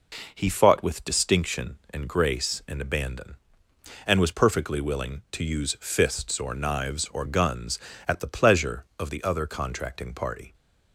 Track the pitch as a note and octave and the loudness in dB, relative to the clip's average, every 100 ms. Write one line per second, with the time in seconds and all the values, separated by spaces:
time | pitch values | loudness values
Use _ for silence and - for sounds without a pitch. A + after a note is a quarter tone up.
0 | _ - - - G2 - G#2 - F2+ - | _ -16 -16 -2 -2 6 8 8 2 -4
1 | - - - F#2 E2 - B1 C#2+ - D#2 | -2 -2 4 2 2 -4 -6 -12 -10 -8
2 | C2 F2 D#2 B1+ - - - C#2+ C#2 D2+ | -4 2 2 0 -4 -6 -8 -8 -4 -2
3 | C2+ B1+ - - _ _ _ _ - - | -4 -8 -12 -18 _ _ _ _ -20 -10
4 | - G2 E2+ - A#2 - D2+ D2 C#2+ C#2 | 2 4 4 6 4 4 -2 -4 -2 -4
5 | B1 C#2 _ - D#2+ D#2 C#2 - - - | -6 -8 _ -6 -2 -2 -4 -6 -4 2
6 | D2+ - - - C2 B1+ D2 C#2+ C2+ D2 | 2 0 -6 -6 -6 -4 -2 -2 -4 -4
7 | - D#2 C#2 D#2+ F2 A#1+ A#1 - - - | -6 -6 -2 2 2 0 -8 -8 -10 -8
8 | - - - - A#2+ F2+ C#2+ A#1 - - | -4 -4 -6 4 6 6 2 -6 -14 -10
9 | C2+ - F#2+ D#2+ D2+ - C2+ - - - | -8 -4 -2 -2 -4 -4 -6 -6 -8 -8
10 | B1 B1 C2 - - _ _ _ _ | -12 -6 -6 -6 -16 _ _ _ _